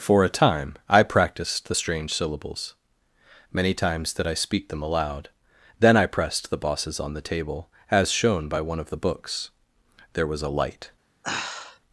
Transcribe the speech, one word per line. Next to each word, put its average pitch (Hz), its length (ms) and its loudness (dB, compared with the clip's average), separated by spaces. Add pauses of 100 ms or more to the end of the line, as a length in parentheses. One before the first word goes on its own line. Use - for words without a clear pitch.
"For 101 220 6
a 92 60 4
time, 76 480 0 (120)
I 104 140 8
practiced - 640 0
the 87 80 -4
strange 80 400 -4
syllables. - 600 -6 (760)
Many 92 220 0
times 82 400 -2
did 85 140 -2
I 82 60 -2
speak - 360 -4
them 78 120 -6
aloud, 76 460 -4 (540)
then 113 160 8
I 104 80 6
pressed - 460 -4
the 73 120 -6
bosses 76 380 -4
on 73 140 -6
the 76 120 -10
table, 78 420 -6 (220)
as 95 180 4
shown 90 380 0
by 78 140 -2
one 82 180 -4
of 78 120 -8
the - 120 -8
books. - 460 -4 (640)
There 82 140 0
was 73 140 -4
a 76 60 -4
light. 71 440 -4 (1000)